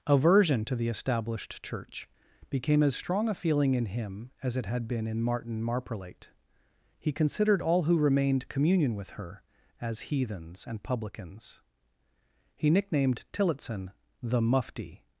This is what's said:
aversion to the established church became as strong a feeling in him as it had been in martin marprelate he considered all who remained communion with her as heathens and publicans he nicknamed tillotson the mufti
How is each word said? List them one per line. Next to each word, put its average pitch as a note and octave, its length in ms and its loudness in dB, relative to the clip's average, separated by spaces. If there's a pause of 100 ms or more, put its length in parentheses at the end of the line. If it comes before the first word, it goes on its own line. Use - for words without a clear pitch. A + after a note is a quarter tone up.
aversion D3 580 6
to B2+ 100 -2
the A#2 120 -2
established A2+ 720 -2
church - 460 -10 (420)
became D3 340 2
as C#3+ 120 2
strong G#3 340 -2
a G#3 40 -2
feeling C#3+ 420 2
in B2 100 0
him G#2 460 -6 (100)
as B2+ 160 -2
it A#2+ 80 -4
had A#2 220 -4
been A2+ 200 -2
in A2+ 140 -2
martin A#2 400 -2
marprelate A#2 680 -6 (720)
he D3+ 120 -2
considered F#3+ 500 2
all E3 220 2
who E3 140 4
remained C#3 520 2
communion D3 460 2
with G2+ 160 -8
her F#2 320 -12 (360)
as A#2 220 -4
heathens G2+ 680 -4
and A2+ 160 -8
publicans G#2+ 760 -8 (960)
he D3+ 140 0
nicknamed C#3 640 0
tillotson B2 600 -4 (300)
the A#2 200 0
mufti A#2 600 -2 (160)